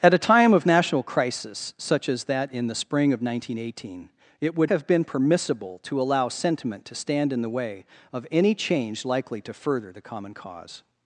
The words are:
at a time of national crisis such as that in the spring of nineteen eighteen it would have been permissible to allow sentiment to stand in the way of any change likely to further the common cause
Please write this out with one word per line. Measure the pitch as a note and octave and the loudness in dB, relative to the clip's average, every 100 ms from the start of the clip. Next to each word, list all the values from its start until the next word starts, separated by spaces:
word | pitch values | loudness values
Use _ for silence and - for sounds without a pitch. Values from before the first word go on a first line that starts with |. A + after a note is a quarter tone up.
at | F3 | 6
a | F3 | 6
time | - A#3 A#3 | 6 6 8
of | F#3+ | 6
national | F3 E3+ F3 D3 | 6 4 4 -2
crisis | - - B2+ - A2 G2+ - _ | 0 -2 -2 -4 -10 -12 -14 _
such | - D3 - | -2 -2 0
as | B2 | -4
that | - C3 C#3 | -2 -4 -2
in | B2 | -4
the | A#2+ | -4
spring | A2 - D3 C#3+ | -6 -4 0 2
of | A#2+ | 2
nineteen | A#2+ A#2+ B2 A2+ | -2 -4 -6 -8
eighteen | A#2 - G#2+ F2+ F2 _ _ _ | -8 -10 -14 -14 -16 _ _ _
it | D3+ | -4
would | E3 | 0
have | D#3 F#3 C#3+ | 2 2 2
been | E3+ | 2
permissible | E3 C#3 C#3 E3+ - A#2+ G2 F2+ | 2 0 4 4 2 -4 -6 -14
to | - C#3 | -6 -2
allow | C3 C3+ B2 | 0 0 0
sentiment | - F3 D#3+ A#2+ G2+ | -2 -2 0 -4 -6
to | - | -12
stand | - - D3 D3 | -10 -4 0 0
in | B2+ | 0
the | A#2 | -2
way | B2 A#2 G2 - - _ | -4 -6 -10 -18 -20 _
of | B2+ - | -12 -2
any | D#3+ G3+ | 2 4
change | G#3 - E3 A2 A2 | 2 0 0 0 -6
likely | C3 B2+ - A2+ | -2 -4 -4 -10
to | G#2+ | -10
further | G#2+ D3 C3 G2+ | -6 -2 -2 -6
the | G2 | -18
common | - A2 G2+ | -14 -12 -12
cause | G#2 G2 F2 E2+ - _ _ | -14 -16 -16 -16 -20 _ _